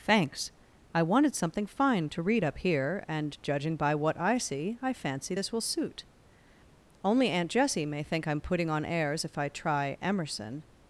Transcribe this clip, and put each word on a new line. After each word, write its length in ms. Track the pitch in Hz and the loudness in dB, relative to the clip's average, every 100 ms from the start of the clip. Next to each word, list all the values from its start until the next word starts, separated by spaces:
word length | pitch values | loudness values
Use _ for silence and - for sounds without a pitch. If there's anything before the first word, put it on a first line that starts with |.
"Thanks. 480 | - 214 143 - - - - - - | 4 4 4 -2 -10 -12 -20 -20 -4
I 80 | 170 | 0
wanted 320 | 165 233 294 | 4 4 4
something 320 | - 170 208 202 | 2 -2 -2 -6
fine 420 | - 277 214 151 | 2 2 4 0
to 140 | - | -2
read 200 | 170 226 | 0 2
up 140 | 156 - | 0 0
here 480 | 185 147 139 190 - | 0 2 0 -4 -4
and, 300 | 156 151 - | -4 -4 -6
judging 320 | - 143 151 | -4 -2 -2
by 180 | 156 147 | 0 0
what 260 | 151 156 - | 2 0 0
I 200 | 175 247 | 0 0
see, 400 | - 139 170 233 | -2 -4 -4 -4
I 120 | 262 | -6
fancy 420 | 247 151 135 - | -4 -4 -4 -4
this 200 | 190 190 | -4 -4
will 100 | 226 | -4
suit. 440 | - - 294 - - - - - - - - - _ - | -4 -4 -4 -6 -20 -20 -20 -20 -20 -20 -20 -20 _ -4
Only 260 | 190 247 240 | 2 4 4
Aunt 220 | 170 170 | 2 2
Jessie 360 | 226 277 180 151 | 2 2 2 -2
may 180 | 147 | -4
think 240 | 151 165 156 | -2 -2 0
I'm 140 | 151 | -2
putting 280 | - 175 165 | 0 0 0
on 140 | 156 | 0
airs 400 | - 170 147 160 | 0 0 0 -2
if 140 | 175 - | -4 -4
I 100 | 143 | -4
try 480 | - 170 147 139 - | -2 0 0 0 -2
Emerson." 600 | 180 202 151 - 107 143 - - | -2 -2 -2 -6 -8 -10 -14 -20